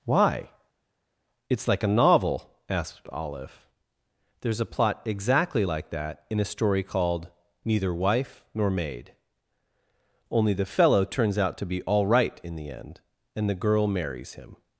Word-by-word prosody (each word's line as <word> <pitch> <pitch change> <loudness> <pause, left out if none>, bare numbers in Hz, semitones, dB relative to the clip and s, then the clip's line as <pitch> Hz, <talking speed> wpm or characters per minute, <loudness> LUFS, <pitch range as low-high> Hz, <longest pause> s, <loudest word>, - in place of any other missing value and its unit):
"Why, - - +3 1.0
it's - - -1
like - - +2
a - - +3
novel!" 105 +4 +4
asked - - -5
Olive. 70 -4 -9 0.7
"There's 115 -1 -2
a 115 - 0
plot 110 -4 0
exactly 120 - +2
like 80 -5 -3
that 75 -1 -7
in 105 -1 -1
a 105 - +1
story 100 -2 0
called 85 -2 -2 0.3
'Neither 105 -5 0
Wife 105 +9 -1
nor 105 -2 +1
Maid.' 75 -10 -4 1.2
Only 110 -3 +3
the 100 0 -1
fellow 100 0 +5
turns 105 -2 0
out 95 -3 0
to 100 - -5
be 90 0 -4
all 105 0 +2
right 120 +3 +3
in 85 -1 -8
the 75 -2 -9
end, 65 - -13 0.3
and 105 -1 -1
the - - +1
girl 105 +2 +2
marries 75 -11 -4
him." - - -17
100 Hz, 155 wpm, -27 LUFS, 85-110 Hz, 1.2 s, fellow